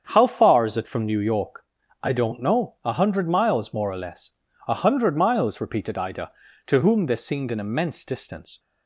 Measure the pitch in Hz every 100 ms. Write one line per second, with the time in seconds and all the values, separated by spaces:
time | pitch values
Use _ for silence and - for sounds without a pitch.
0 | - 208 247 - 214 131 113 113 - 117
1 | 107 107 104 107 92 - _ _ _ _
2 | - 123 117 - 135 233 208 _ 117 113
3 | 208 196 165 175 226 135 101 110 104 92
4 | 90 - - _ _ _ - 117 202 269
5 | 226 147 196 247 120 - 107 110 104 101
6 | 92 95 85 _ - _ - 135 165 226
7 | 156 117 - 143 131 110 101 127 170 -
8 | - 127 - 82 - - _ _